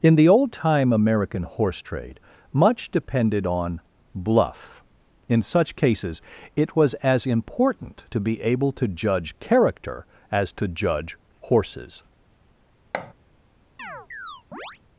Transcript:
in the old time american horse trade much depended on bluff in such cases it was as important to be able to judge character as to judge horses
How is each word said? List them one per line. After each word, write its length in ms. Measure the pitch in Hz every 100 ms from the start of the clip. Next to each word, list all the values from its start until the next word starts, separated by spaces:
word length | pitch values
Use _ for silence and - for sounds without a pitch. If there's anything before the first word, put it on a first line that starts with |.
in 140 | 165
the 120 | 160 156
old 240 | 220 269
time 400 | - 160 151 127
american 520 | 110 107 110 98 98
horse 360 | 85 - 104 -
trade 400 | - 73 62 65 _ _ _
much 380 | 131 190 240 -
depended 560 | 113 - 131 113 104
on 360 | 92 87 87 85 _ _ _
bluff 680 | 95 92 113 71 - - - _ _ _ _ -
in 140 | 117
such 320 | - 175 165
cases 460 | - 135 107 92 82 - - -
it 200 | - 151
was 200 | 160 147 -
as 240 | 135 131 131
important 800 | 120 - - 262 - - - -
to 100 | 117
be 200 | 101 113
able 300 | 113 127 139
to 160 | - 104
judge 500 | 87 110 92 82 -
character 680 | - 254 175 - - 60 - _ _
as 220 | 101 98
to 160 | - 101
judge 480 | 85 95 78 82 - _ _
horses 640 | - 120 95 - 62 - _ _ _ _ _ _ _ _ _ - - - _ _ _ _ _ - 880 587 453 - 1077 - _ - 880 - _